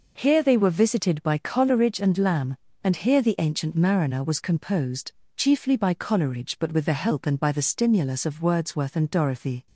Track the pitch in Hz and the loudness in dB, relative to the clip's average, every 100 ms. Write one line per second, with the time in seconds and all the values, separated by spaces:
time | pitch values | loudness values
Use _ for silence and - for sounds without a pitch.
0 | _ - 269 311 277 240 190 170 220 220 | _ -4 2 2 4 4 2 2 0 2
1 | - 151 160 151 - 247 262 240 233 - | 0 0 0 -2 -2 0 2 2 2 2
2 | 196 185 196 160 131 135 - _ 190 180 | 0 2 0 0 -4 -8 -14 _ -2 0
3 | 220 277 233 - 156 151 156 160 185 196 | 2 2 2 0 -2 -2 -4 0 2 2
4 | 147 131 139 156 - 165 - 190 127 127 | 0 -2 -2 -4 -2 -4 0 -2 -2 -6
5 | - _ - - 277 285 - 262 190 175 | -12 _ -20 -4 0 0 0 0 0 -2
6 | - 208 143 123 123 - 165 156 151 139 | 0 0 0 -4 -8 -6 -2 -2 0 -2
7 | 190 143 151 143 147 143 - - 233 214 | 0 -2 -2 0 0 -2 -4 0 2 2
8 | 135 131 160 151 170 170 160 151 139 165 | 0 -2 -6 -2 0 0 -2 -4 -2 -2
9 | 156 180 147 127 139 123 _ | 0 0 0 -2 -6 -8 _